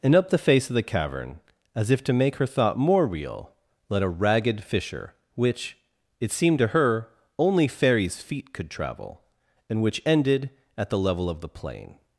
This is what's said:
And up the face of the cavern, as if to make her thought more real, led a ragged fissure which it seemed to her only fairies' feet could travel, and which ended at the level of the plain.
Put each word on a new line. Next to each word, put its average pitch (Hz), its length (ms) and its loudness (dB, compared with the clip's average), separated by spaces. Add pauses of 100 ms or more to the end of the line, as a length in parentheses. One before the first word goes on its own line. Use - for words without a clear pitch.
And 139 120 6
up 185 140 4
the 180 80 2
face 135 320 2
of 127 40 -4
the 120 100 2
cavern, 69 560 -4 (360)
as 107 140 -2
if 131 140 2
to 135 100 0
make 131 240 2
her 135 100 0
thought 113 300 0
more 160 300 2
real, 71 460 -8 (360)
led 101 140 2
a 95 60 2
ragged 107 540 2
fissure - 520 -6 (200)
which - 420 -2 (420)
it 113 120 -2
seemed 165 280 2
to 117 80 4
her 117 420 0 (300)
only 170 280 4
fairies' 120 540 0
feet - 320 -10
could 82 160 -10
travel, 60 520 -10 (480)
and 110 120 0
which 110 220 0
ended 139 460 0 (260)
at 104 140 -6
the 104 80 -2
level 90 320 0
of 80 100 -8
the 82 80 -12
plain. 50 520 -14 (200)